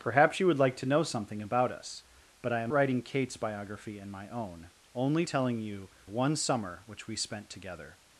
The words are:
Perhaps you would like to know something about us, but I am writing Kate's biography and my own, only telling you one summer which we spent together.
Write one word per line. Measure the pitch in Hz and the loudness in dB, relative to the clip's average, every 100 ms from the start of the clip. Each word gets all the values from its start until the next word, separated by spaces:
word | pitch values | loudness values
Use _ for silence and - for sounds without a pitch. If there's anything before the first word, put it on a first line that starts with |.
Perhaps | 123 113 156 - | 4 6 6 6
you | 185 | 4
would | 143 | 6
like | 135 - | 4 4
to | 127 | 2
know | 147 | 2
something | 160 120 104 107 | 2 -2 -4 -8
about | 104 120 127 | 0 2 2
us, | 90 - - - - - - | -2 -10 -14 -16 -20 -20 -8
but | 123 | -2
I | 117 | -2
am | 113 | 2
writing | 143 139 127 | 4 4 2
Kate's | - 139 127 - | 0 -2 -2 -2
biography | 110 104 101 104 - 104 | -4 -4 -8 -10 -10 -10
and | 98 | -10
my | 95 101 | -12 -10
own, | 120 104 85 85 - _ | -8 -8 -10 -18 -20 _
only | 123 135 156 | -2 2 2
telling | 170 139 127 117 | 2 2 2 0
you | 107 101 95 - - | -4 -8 -12 -18 -6
one | 107 135 | 0 2
summer | 151 - 131 95 87 101 | 2 0 0 -2 -10 -14
which | 104 - | -14 -8
we | |
spent | 107 - 107 101 | -6 -6 -8 -10
together. | 98 92 85 73 - _ | -12 -10 -10 -12 -18 _